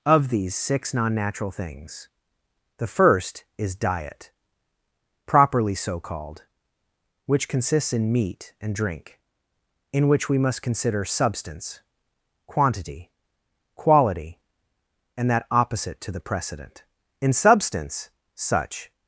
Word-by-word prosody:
Of 150 -3 +6
these 100 -6 -2
six 140 -1 -2
non 115 -3 +1
natural 105 -1 -3
things, 80 -6 -11 0.7
the - - -4
first - - +4
is 100 -3 -4
diet, 90 -7 -5 1.0
properly 125 -8 +5
so 85 -1 -4
called, 75 -3 -11 0.8
which 140 0 +1
consists 135 0 0
in 110 0 0
meat 115 -7 -3
and 105 0 -5
drink, 95 -8 -6 0.7
in 140 +1 +3
which 145 0 +3
we 140 - +2
must 130 -3 +1
consider 110 -4 -2
substance, - - -3 0.6
quantity, 100 - -1 0.7
quality, 100 - +3 0.8
and 125 0 -1
that 115 -1 +1
opposite 120 -4 0
to - - -8
the - - -9
precedent. - - -8 0.4
In 135 0 +3
substance, 130 - +3 0.2
such - - -3
115 Hz, 115 wpm, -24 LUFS, 95-135 Hz, 1.0 s, Of